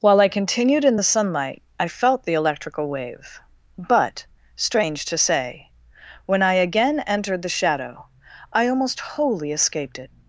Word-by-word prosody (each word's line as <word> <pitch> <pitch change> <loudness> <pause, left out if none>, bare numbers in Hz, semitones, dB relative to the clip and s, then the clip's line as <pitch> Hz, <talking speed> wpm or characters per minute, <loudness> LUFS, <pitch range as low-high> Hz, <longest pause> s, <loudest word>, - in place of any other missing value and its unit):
While 205 -1 +7
I 200 -1 +7
continued 240 +9 +1
in 265 -5 +4
the 205 - -1
sunlight 185 -10 +1 0.2
I 170 - -1
felt 255 +6 +1
the 170 - -4
electrical 155 -1 -2
wave, 130 -4 -10 0.4
but, 185 +6 +1 0.3
strange 160 -10 0
to 165 - -5
say, 125 - 0 0.5
when 195 0 +1
I 185 -1 +4
again 220 - +2
entered 205 -4 -3
the 180 - -6
shadow 130 -7 -2 0.5
I 230 +2 +3
almost 260 0 -1
wholly 220 - -3
escaped 150 -3 -1
it. 130 - -16
185 Hz, 150 wpm, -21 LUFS, 150-230 Hz, 0.5 s, While